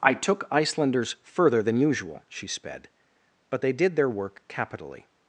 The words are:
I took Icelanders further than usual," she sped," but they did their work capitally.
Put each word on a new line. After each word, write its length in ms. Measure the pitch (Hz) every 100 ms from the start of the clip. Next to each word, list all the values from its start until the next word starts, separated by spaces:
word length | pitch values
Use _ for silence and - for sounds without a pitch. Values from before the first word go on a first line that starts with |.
I 100 | 131
took 340 | 127 - 180 -
Icelanders 640 | 143 156 - 143 127 113 -
further 380 | _ - 165 117
than 160 | 107 117
usual," 460 | 151 110 90 71 _
she 200 | - 98
sped," 420 | - 78 65 - _ _ _ _ _ _
but 140 | 131
they 120 | 135
did 220 | 127 185
their 140 | 151 139
work 320 | 104 98 - -
capitally. 580 | - 113 - 76 67 _ _